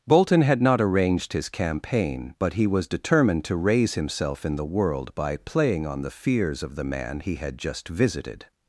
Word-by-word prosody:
Bolton 175 +2 +7
had 140 -4 +4
not 130 -2 +5
arranged 95 -3 +2
his - - -2
campaign, 70 -5 -3
but - - 0
he 110 -2 +2
was 95 -4 0
determined 115 - +2
to 95 - -2
raise 105 +6 +2
himself 70 -2 -4
in 75 -2 -2
the 75 0 -5
world 80 -7 -2
by 75 -1 -3
playing 125 - 0
on 70 -2 -6
the 70 - -7
fears 100 - -1
of - - -9
the - - -6
man 70 0 -5
he 70 - -5
had 70 -3 -8
just - - -7
visited. - - -2
85 Hz, 195 wpm, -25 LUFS, 70-115 Hz, -, Bolton